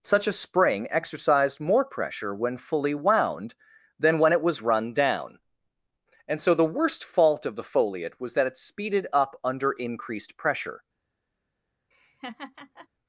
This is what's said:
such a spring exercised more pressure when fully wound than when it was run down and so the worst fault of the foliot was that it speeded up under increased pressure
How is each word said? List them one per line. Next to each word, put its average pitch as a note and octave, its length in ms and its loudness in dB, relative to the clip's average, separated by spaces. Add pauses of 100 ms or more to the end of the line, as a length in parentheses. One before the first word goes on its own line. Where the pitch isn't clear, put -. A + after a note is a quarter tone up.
such G3+ 220 2
a G#3 80 -2
spring C3 560 0
exercised C#3+ 680 0
more G3+ 260 2
pressure G#2 480 -6
when A#2+ 240 -4
fully C#3+ 380 -2
wound C#3+ 600 0 (440)
than D#3+ 200 4
when D#3 140 6
it E3 100 2
was D#3 200 0
run A2+ 320 0
down G#2 460 0 (880)
and D3+ 140 -4
so E3+ 140 4
the D#3+ 100 4
worst B3 400 -2
fault D#3 400 2
of A#2 120 -6
the A2 80 -10
foliot F#2+ 560 -2
was B2 140 -8
that C3+ 120 2
it B2+ 100 -6
speeded G3+ 560 -6
up C#3+ 320 0
under C3 280 0
increased A#2 680 -8
pressure - 460 -4 (2250)